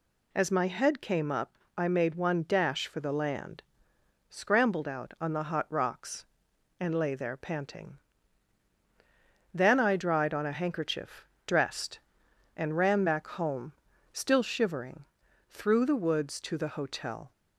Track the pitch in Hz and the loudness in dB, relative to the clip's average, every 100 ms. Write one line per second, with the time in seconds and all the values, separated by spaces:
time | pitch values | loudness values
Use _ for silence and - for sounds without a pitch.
0 | _ _ _ - 185 185 180 185 277 285 | _ _ _ -2 2 2 0 2 2 2
1 | - 175 147 131 120 _ _ - 175 180 | -2 0 0 -2 -2 _ _ -2 0 2
2 | 165 165 175 175 160 196 160 131 - 156 | 2 2 0 0 2 2 2 -2 -6 -6
3 | 143 147 151 131 98 107 _ _ _ _ | -4 -2 -2 -4 -8 -16 _ _ _ _
4 | _ _ _ - - 214 247 175 147 131 | _ _ _ -18 2 4 4 2 -4 -8
5 | 120 - 160 156 151 160 - 156 127 - | -10 -4 -2 -2 0 -2 0 0 0 -2
6 | - - - _ _ _ _ _ 180 165 | -14 -14 -16 _ _ _ _ _ -2 0
7 | 156 131 123 131 - 156 139 - - 139 | 0 -2 -6 -6 -6 -6 -6 -14 -18 -20
8 | _ _ _ _ _ _ _ _ _ _ | _ _ _ _ _ _ _ _ _ _
9 | _ _ _ _ _ 170 185 262 220 190 | _ _ _ _ _ 2 4 6 4 2
10 | 180 160 151 147 151 139 180 165 156 - | 2 2 2 0 -4 -4 -4 -4 -4 -6
11 | - - _ _ - 170 131 - - - | -8 -18 _ _ 0 2 2 -2 -10 -12
12 | _ _ _ _ _ - 156 156 190 202 | _ _ _ _ _ -6 -2 2 4 4
13 | 185 156 - - 160 131 127 _ _ _ | 4 0 -4 -4 -2 -2 -8 _ _ _
14 | _ - - 262 226 - 214 147 127 - | _ -10 2 2 2 -2 -2 -2 -8 -14
15 | - _ _ _ _ - 208 226 254 277 | -20 _ _ _ _ -4 2 4 4 2
16 | 165 156 143 - - 160 151 - 139 - | 2 2 0 -8 -6 -4 -4 -4 -6 -6
17 | 131 113 131 _ _ | -8 -8 -14 _ _